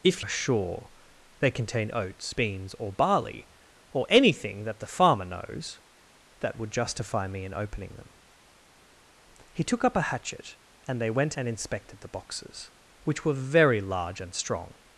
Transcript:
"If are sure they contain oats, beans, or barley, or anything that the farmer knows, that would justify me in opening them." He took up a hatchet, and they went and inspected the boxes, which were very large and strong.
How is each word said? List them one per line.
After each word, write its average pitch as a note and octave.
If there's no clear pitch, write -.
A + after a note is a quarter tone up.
"If F3+
are -
sure F#2+
they C#3
contain A2+
oats, G2
beans, G2
or G#2
barley, B2+
or C3
anything D3
that A2
the G#2
farmer C#3+
knows, F2+
that -
would A2
justify A2+
me F#2+
in F#2+
opening G2+
them." -
He -
took A#3+
up B3
a E3
hatchet, -
and B2
they A2+
went C#3
and B2
inspected -
the -
boxes, -
which -
were D3+
very C3+
large F#2
and F#2
strong. F2+